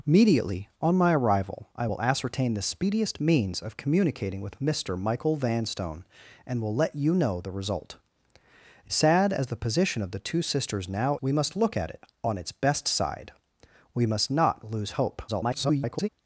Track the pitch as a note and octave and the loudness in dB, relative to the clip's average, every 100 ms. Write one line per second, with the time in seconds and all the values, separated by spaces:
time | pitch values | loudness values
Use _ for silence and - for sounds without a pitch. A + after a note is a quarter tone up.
0 | - F3 A3 C#3 - F#2 G2 _ D#3 F#3 | 6 6 8 6 2 -4 -8 _ 0 4
1 | F3 D#3 A#2 G2 G2 - - - A#2 G2+ | 4 4 4 2 0 -8 -14 -6 -4 0
2 | A#2 C3+ B2+ - B2+ G#2+ - - G3 G#3+ | 0 0 -2 -2 0 0 -4 -2 0 0
3 | G#3+ - D3+ D#3+ G2 E2+ - - C#3+ E3+ | -2 -2 2 4 2 -4 -10 -6 0 2
4 | F3+ - G2 F#2+ G2+ - C#3 D3 - F#2 | 2 0 -4 -4 -8 -4 -2 -2 -4 -2
5 | G#2 A#2+ D#3 D#3 B2 A#2 A2 - F2 D#2+ | -2 0 0 0 0 0 -2 -4 -6 -6
6 | - - - - - B2 G#2+ A2 D#3+ D3 | -14 -20 -20 -20 -6 -4 -2 0 -2 0
7 | D3 F#3 B2+ F2+ F#2 F#2+ G2 F#2 - - | 0 2 0 -2 -4 -6 -4 -4 -6 -20
8 | _ _ _ _ _ - - - - - | _ _ _ _ _ -20 -20 -20 -8 2
9 | D#3 F3 G3+ F#3+ C3 A2 A#2 B2+ F#3 A#2 | 4 6 4 0 -4 -4 -2 0 0 0
10 | F#2+ G2 - E3+ - G#2+ - G2+ F2+ G2 | -4 -6 -2 -2 0 -4 -2 -4 -4 -2
11 | C3 D3 C3+ D3 C#3+ F#3+ A3 - D#2+ - | 0 0 0 0 0 0 0 0 -4 -8
12 | - _ A#2 G2+ E2+ - C3+ C#3+ - - | -20 _ -4 -4 -8 0 0 0 -2 -2
13 | D2+ - - _ _ _ - _ _ B2 | -2 -4 -14 _ _ _ -20 _ _ 0
14 | A#2 A2 - C#3 D3 - G#2+ A2 G#2 - | 2 2 0 2 2 0 -6 -6 -4 -2
15 | B2 - - G#2 A#2 C3 D3+ C#3+ C#3+ - | -2 -4 -6 -2 -2 -2 0 0 -2 -4
16 | G3+ _ | -6 _